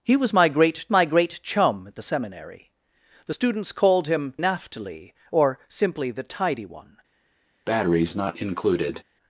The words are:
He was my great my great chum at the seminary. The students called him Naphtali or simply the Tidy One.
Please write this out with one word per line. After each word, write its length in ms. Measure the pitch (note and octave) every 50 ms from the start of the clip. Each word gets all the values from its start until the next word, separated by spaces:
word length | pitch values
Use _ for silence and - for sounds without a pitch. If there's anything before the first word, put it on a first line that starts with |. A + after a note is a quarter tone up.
| _
He 120 | - B3+
was 180 | C#4 C4+ G#3+ G#3
my 160 | F#3+ F3 D#3+
great 360 | C#3 D3 D#3+ E3 D#3+ - - _
my 160 | G#3+ F#3+ F3
great 340 | D3 D3+ E3+ F3 E3+ - -
chum 440 | _ - - G#3 F#3+ C#3+ G#2+ G2 F#2
at 80 | G2+ _
the 80 | -
seminary. 680 | - - E3 C#3+ A#2+ G2+ F#2 E2+ D#2 E2+ F2+ F2 _ _ _ _ _ _ _ _ _ _ _ - _
The 80 | -
students 400 | - - B3 B3 G#3 G#3+ G3 -
called 360 | - - G#3 G3 F#3 F#3 D#3+
him 260 | D3+ E3 D3+ C#3+ C3+ B2+
Naphtali 760 | - E3+ F#3 F#3+ E3 - - - A#2+ G2+ F#2+ E2 D#2 E2+ G2+ _ _ _ _
or 280 | - E3 D3 C3+ C3 _ _
simply 440 | _ - - G#3 F#3 D#3+ D#3 C3+ B2+
the 120 | G#2+ C3+ B2+
Tidy 420 | _ - - F#3+ F3 C#3+ A#2 G#2
One. 320 | F2 E2+ D#2 D2+ - _ _ _ _ _ _ _ _ _ _ _ _ _ _ _ A2 A2+ A2+ G2+ F2 E2+ E2 E2+ E2+ - G2+ G2 G2 - - G#2+ G2+ F2+ - - G#2 F2+ E2+ E2 D2 - - - _ _ _ _